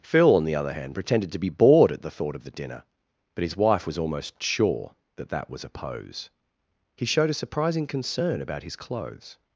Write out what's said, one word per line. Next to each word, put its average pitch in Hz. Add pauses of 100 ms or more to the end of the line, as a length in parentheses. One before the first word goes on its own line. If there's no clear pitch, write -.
Phil, 160
on 80
the 78
other 71
hand, 69
pretended 98
to 92
be 90
bored 120
at -
the 78
thought 73
of 65
the 67
dinner; 62 (500)
but -
his 85
wife 104
was 78
almost 78
sure. 64 (200)
that -
that -
was 64
a 65
pose. 57 (640)
He 117
showed 156
a 147
surprising 156
concern 135
about 71
his 85
clothes. 67 (160)